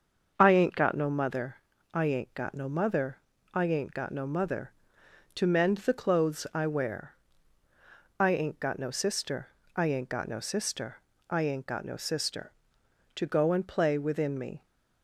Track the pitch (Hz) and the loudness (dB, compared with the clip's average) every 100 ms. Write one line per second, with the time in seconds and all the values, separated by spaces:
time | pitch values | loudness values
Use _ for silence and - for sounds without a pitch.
0 | _ _ _ - 196 185 175 - 147 - | _ _ _ 6 8 8 6 4 0 2
1 | 147 143 135 127 127 - _ _ _ 165 | -2 0 -2 -2 -6 -10 _ _ _ -2
2 | 156 131 - - 123 135 135 151 214 175 | 0 0 -4 -8 -8 -6 -4 -2 0 0
3 | 131 - _ _ _ 185 175 156 131 - | -2 -8 _ _ _ -2 0 0 -2 -6
4 | 131 139 139 160 185 123 - _ _ _ | -6 -6 -4 -2 -2 -4 -6 _ _ _
5 | - - _ - 180 170 175 196 - 254 | -20 -20 _ 0 2 4 4 2 0 0
6 | - 175 160 156 - 160 156 147 123 98 | 2 4 2 -2 -6 -2 -2 0 -2 -6
7 | - _ _ _ _ _ _ _ - - | -12 _ _ _ _ _ _ _ -20 -20
8 | _ _ 190 175 151 - 139 - 127 - | _ _ 2 2 0 -2 -4 -4 -6 -2
9 | 196 - - 135 - _ _ - 160 135 | -2 -4 -6 -8 -8 _ _ -2 0 0
10 | 127 123 - 113 - 208 - - 113 - | -2 -6 -4 -6 -4 -4 -4 -6 -10 -10
11 | _ _ _ 170 156 135 131 120 - 117 | _ _ _ -2 0 -2 -6 -6 -6 -8
12 | - 156 - - - _ _ _ _ _ | -4 -4 -4 -6 -14 _ _ _ _ _
13 | _ - 160 160 156 180 190 - 160 147 | _ -8 0 2 4 2 0 0 2 2
14 | 147 151 147 139 123 - _ _ _ _ | -2 0 -2 -2 -6 -10 _ _ _ _